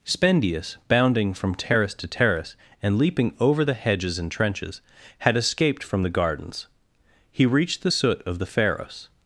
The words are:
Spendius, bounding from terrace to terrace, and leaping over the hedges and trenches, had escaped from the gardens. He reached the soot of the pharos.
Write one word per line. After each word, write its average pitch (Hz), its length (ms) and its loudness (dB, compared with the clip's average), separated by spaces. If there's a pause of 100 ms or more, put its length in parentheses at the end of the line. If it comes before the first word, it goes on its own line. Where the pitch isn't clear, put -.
Spendius, 131 720 0 (100)
bounding 117 460 2
from 95 220 -2
terrace 110 400 0
to - 120 -12
terrace, 95 480 0 (260)
and 101 160 0
leaping 131 420 0
over 147 240 2
the 143 120 0
hedges 92 440 -2
and 85 140 -6
trenches, - 500 -4 (380)
had 113 160 4
escaped 139 480 0
from 95 200 -2
the 92 60 0
gardens. 85 580 -4 (640)
He - 140 2
reached 143 380 0
the 185 80 0
soot 120 380 0
of 90 120 -4
the 92 80 -4
pharos. - 640 -2 (160)